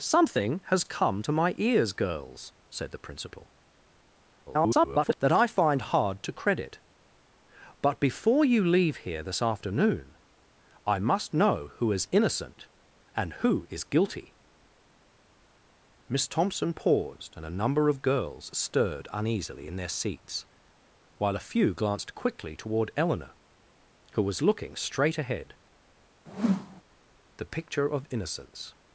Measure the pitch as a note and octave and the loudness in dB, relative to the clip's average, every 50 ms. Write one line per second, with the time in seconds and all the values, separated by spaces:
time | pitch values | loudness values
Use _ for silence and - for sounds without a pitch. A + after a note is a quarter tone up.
0 | - - - E4+ F4 - - A#2+ G2+ G#2+ C#3+ G3 - - F#3+ F#3 - - - - | 0 4 6 6 6 6 4 0 0 2 -2 -2 0 0 0 0 0 -2 -2 0
1 | G3 C3+ G2 G2+ A2 - D#3 D#3 E3 F3+ - - G3+ A#3 B3+ F#3 B2 G2+ F#2 - | 0 2 2 0 -2 0 2 2 2 0 0 0 0 2 4 4 2 2 0 -2
2 | D3+ F2+ E2+ D2 C2+ B1+ B1+ C2 - - _ _ _ _ - - D2 C2+ D2+ D2 | -2 -2 -2 -4 -6 -10 -14 -16 -16 -18 _ _ _ _ -10 -10 -8 -8 -10 -14
3 | - - D2 D2 - - - - - - _ _ _ _ _ _ _ _ _ _ | -14 -14 -12 -12 -12 -12 -14 -16 -20 -20 _ _ _ _ _ _ _ _ _ _
4 | _ _ _ _ _ _ _ _ _ - C3 D3+ D#3+ E3 F3 D4 E4+ - - D3 | _ _ _ _ _ _ _ _ _ -4 0 2 2 4 4 4 4 4 2 0
5 | D3 - - _ - C3+ D#3+ G3 A#3+ A3+ - - E3+ D#3 C#3+ C3+ - - - D3+ | 0 0 0 _ 2 2 4 4 2 2 2 2 4 4 2 0 0 0 2 2
6 | A2+ G2 F#2+ G2+ - - - - - G3+ F#3+ - C#2+ - - - _ _ _ _ | 2 2 -2 -4 -8 -10 -10 -2 -2 0 0 0 -4 -10 -12 -20 _ _ _ _
7 | _ _ _ _ _ _ _ _ _ _ - - - - - _ - C#3+ D3 _ | _ _ _ _ _ _ _ _ _ _ -20 -20 -20 -20 -10 _ 0 0 2 _
8 | C#3+ C3+ - - - A3 B3 D4 D#4 B3+ B3 A3+ F#3+ E3+ E3+ F#3 F#3 D#3+ C#3+ - | 0 0 0 2 2 4 6 6 6 6 6 4 4 6 6 6 4 4 0 -2
9 | - F#2 E2 D#2 D#2 F#2 F2+ - B2 A2+ A2 - - G2 F#2 B2 G3 A3 D3+ D#2+ | -6 -6 -6 -4 -4 -4 -2 0 0 0 0 -2 -4 -2 0 2 2 2 2 0
10 | C#2 - - _ _ _ _ _ _ _ _ _ _ _ - - _ G#2 G#2 F#2 | -6 -12 -20 _ _ _ _ _ _ _ _ _ _ _ -20 -6 _ 0 0 2
11 | G2 A#2+ F3 G#3 - - - D3+ G3 G#3 A#2+ E2 D2 D2 - - B2 A2 G2+ F#2+ | 2 2 2 0 0 -2 2 4 4 4 2 0 -4 -10 -4 -2 0 2 2 0
12 | - - - G3+ A3+ E3+ - - - B1+ - - - _ _ _ _ _ _ _ | -2 2 2 2 4 2 0 -4 -8 -10 -12 -20 -20 _ _ _ _ _ _ _
13 | _ _ _ A2+ G2 F2 - - - B3 F#3+ G2+ - - - D#2+ - _ - D3+ | _ _ _ -4 -4 -4 -4 0 2 2 2 2 -2 -6 -10 -10 -6 _ 2 2
14 | G3 - - - - - _ _ _ _ _ _ _ _ _ _ _ _ _ _ | 2 2 -4 -12 -14 -16 _ _ _ _ _ _ _ _ _ _ _ _ _ _
15 | _ _ _ _ _ _ _ _ _ _ _ _ _ _ _ _ _ _ _ _ | _ _ _ _ _ _ _ _ _ _ _ _ _ _ _ _ _ _ _ _
16 | _ - B2 C3+ - - - D#3 F3+ G3 - - - E3+ E3 - - F3+ D3+ A2 | _ -4 -2 -2 -2 -2 0 0 0 0 0 -2 -4 -4 -4 0 2 4 4 4
17 | E2 C#2 C#2+ - - - - D#2+ D#2+ D#2+ F2 F#2+ G#2+ B2 C#3+ D3+ D3+ D3 C#3+ C3+ | 2 -4 -10 -14 -18 -16 -14 -12 -8 -6 -4 0 0 0 2 2 2 2 0 2
18 | - C3 C3+ C3 F#2 D2 C2 C#2 - - - - - - - C#3 A#2 F#2 D2+ C#2+ | 0 0 0 0 -2 -4 -8 -12 -14 -8 -6 -6 -6 -2 0 0 0 0 -2 -6
19 | C#2+ - - G#2 G#2+ A2+ A#2 G2+ F2 - C#2 C2+ C#2+ D#2 F2 F#2 F2+ E2+ - - | -10 -8 -6 -4 -2 0 -2 -2 -4 -6 -10 -12 -10 -8 -8 -6 -6 -6 -6 -4
20 | - G#2+ D#2+ - _ - - - - _ _ _ _ _ _ _ _ _ _ _ | -4 -4 -6 -6 _ -10 -10 -10 -10 _ _ _ _ _ _ _ _ _ _ _
21 | _ _ _ _ G#2 G2+ G2 F#2 - - - A#3 A3 A2+ F2+ - A2 G#2 G2+ G#2 | _ _ _ _ 0 0 0 -2 -6 -2 0 2 2 2 2 2 0 0 0 -2
22 | - - - - - B3 - - - E2 D#2 - - A2+ A2 A2+ A2+ - - - | -6 -12 -12 -4 -4 -4 -4 -4 -10 -10 -10 -10 -6 -2 0 0 0 0 0 0
23 | E3 F3 B2 E2+ C#2+ - - _ _ _ _ _ _ _ _ _ _ _ _ _ | 0 0 0 -2 -4 -12 -18 _ _ _ _ _ _ _ _ _ _ _ _ _
24 | _ _ - A#2 G2+ G2 F#2+ - C#3 F#3+ G#3+ - - C2+ - - - - - - | _ _ -2 0 0 0 0 2 0 0 0 0 -6 -10 -10 -10 -10 -6 0 0
25 | C#3 D#3+ D#3 - C3+ A2+ A#2+ D#2+ - - - _ _ _ _ _ _ _ _ _ | 0 0 0 -2 -4 -4 -4 -6 -6 -12 -18 _ _ _ _ _ _ _ _ _
26 | _ _ _ _ _ D#3+ - G3 A3 G#3 F#3 - - - - - _ _ _ _ | _ _ _ _ _ -16 -6 0 2 2 2 0 -2 -14 -20 -20 _ _ _ _
27 | _ _ _ _ _ _ _ - A2 - - D#3+ - - - D3 C#3+ C#3+ - C3+ | _ _ _ _ _ _ _ -14 -12 -8 -8 -8 -8 -4 -2 -2 -2 0 -2 -4
28 | C3 - C3 A2+ F#2+ - - - C2 - - - - - - _ _ _ | -6 -4 -6 -6 -6 -6 -8 -12 -14 -16 -18 -18 -18 -18 -20 _ _ _